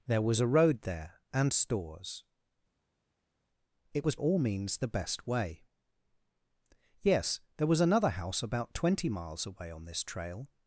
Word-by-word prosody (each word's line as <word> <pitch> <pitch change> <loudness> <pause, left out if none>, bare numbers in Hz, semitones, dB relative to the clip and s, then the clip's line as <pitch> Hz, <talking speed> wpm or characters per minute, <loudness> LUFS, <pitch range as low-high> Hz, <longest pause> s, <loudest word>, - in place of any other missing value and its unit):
There 115 -3 +2
was 115 +1 +2
a 125 - +4
road 155 -2 +6
there, 85 -3 -8
and 135 +1 +3
stores. 90 -5 -1 1.7
It 145 +1 -2
was 155 - +1
all 170 +6 +2
means 100 -6 -1
the 130 - -2
best - - -4
way. 110 -10 -3 1.4
Yes, - - +2 0.2
there 150 - +1
was 165 +1 +4
another 205 +5 +5
house 95 +3 -3
about 120 +1 -4
twenty 175 +1 +1
miles 85 -5 -5
away 90 -3 -11
on 80 0 -13
this 85 0 -3
trail. 90 +11 -9
115 Hz, 145 wpm, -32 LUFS, 90-145 Hz, 1.7 s, road